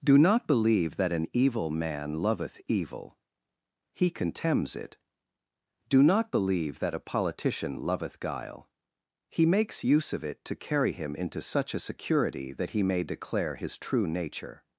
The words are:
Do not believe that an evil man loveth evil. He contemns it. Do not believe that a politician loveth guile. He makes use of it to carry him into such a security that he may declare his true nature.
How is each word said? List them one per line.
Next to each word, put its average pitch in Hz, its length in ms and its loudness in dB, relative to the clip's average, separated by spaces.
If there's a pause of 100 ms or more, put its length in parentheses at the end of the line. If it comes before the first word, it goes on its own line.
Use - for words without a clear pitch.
Do 139 140 8
not 185 320 4
believe 110 480 2
that 90 160 0
an 82 220 0
evil 117 360 2
man 78 520 -2
loveth 92 460 -2
evil. 65 500 -4 (760)
He 180 160 0
contemns 101 640 -2
it. - 220 -10 (920)
Do 135 120 6
not 196 300 4
believe 92 480 0
that 87 160 -2
a 80 60 -4
politician 87 800 -2
loveth 82 380 -4
guile. 60 500 -8 (580)
He - 160 0
makes 202 400 0
use 147 300 2
of 71 100 -6
it 76 220 -8
to - 100 -6
carry 139 360 0
him 76 240 -6
into 85 260 -4
such - 320 -4
a 95 60 -4
security 76 720 -2
that 87 200 -6
he 104 120 0
may 92 220 2
declare 82 500 -4
his - 220 -8
true 117 280 0
nature. 80 600 -6 (140)